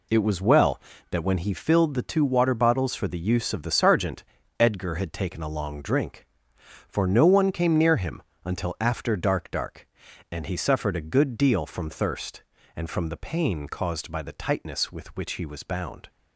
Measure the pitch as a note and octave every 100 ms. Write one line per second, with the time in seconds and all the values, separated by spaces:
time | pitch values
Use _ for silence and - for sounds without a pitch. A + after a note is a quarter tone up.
0 | _ A2+ G#2 F2+ G2 D3 E2 - - -
1 | _ F2 E2+ F2+ F#2 F#2 - E3 E3 B2+
2 | - D#3+ C#3+ B2 B2+ A#2 A#2 B2 C3 -
3 | F#2 E2+ F2 A#2+ - F2+ E2 - F#3+ D#3+
4 | E2+ C2+ _ _ _ _ A#2 G2+ F#2 D#2+
5 | F2+ - F#2 D#2+ D#2 D#2 D2 D2 C#2+ C3+
6 | D#2+ - _ _ _ _ - - _ -
7 | F#2 G#2 E3 F#3+ G3 F#3 E3+ D#3+ D#3+ D3
8 | F2+ - _ _ F2+ F#2 F2+ - A#2 A#2+
9 | - G2+ G2+ F#2+ - D#2+ B1 - _ _
10 | - - _ E2+ D2 F2 - C3+ G#2+ E2+
11 | D#2+ B2+ D3 A#2 C#3 G2 D2+ - D#2 -
12 | G2 C#2+ - - _ _ _ - E2 -
13 | E2 D#2+ - E3 D3 D#2+ D2 - F2+ E2
14 | - E2 D2+ - - D3 D#2 C#2+ - E2+
15 | - - F2 - D#2 C#2+ - F2+ E2+ F#2
16 | - _ _